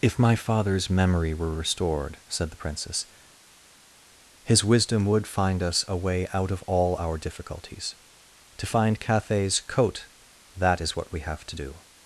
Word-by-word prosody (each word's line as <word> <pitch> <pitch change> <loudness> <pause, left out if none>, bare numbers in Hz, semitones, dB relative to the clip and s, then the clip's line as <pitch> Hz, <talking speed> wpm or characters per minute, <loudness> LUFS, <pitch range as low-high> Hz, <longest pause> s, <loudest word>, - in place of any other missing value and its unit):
"If 125 - +3
my 115 -2 +6
Father's 105 -4 0
memory 90 -4 +2
were 80 0 -4
restored," 80 -2 -2
said 85 - -2
the 90 - -18
Princess, 75 -2 -4 1.4
"his 110 -3 +6
wisdom 110 -1 +4
would 105 +1 +3
find 95 -3 -1
us 85 -1 +2
a 95 - -3
way 90 0 -1
out 95 0 -1
of 95 -1 -5
all 90 -1 +2
our 80 -2 -4
difficulties. 80 - -9 0.6
To - - -5
find 110 -1 +2
Cathay's 105 -3 +1
coat: - - -1 0.5
that 90 -2 +3
is 80 -1 -2
what - - -7
we - - -6
have - - -8
to - - -9
do." 70 -3 -11
95 Hz, 160 wpm, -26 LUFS, 85-105 Hz, 1.4 s, my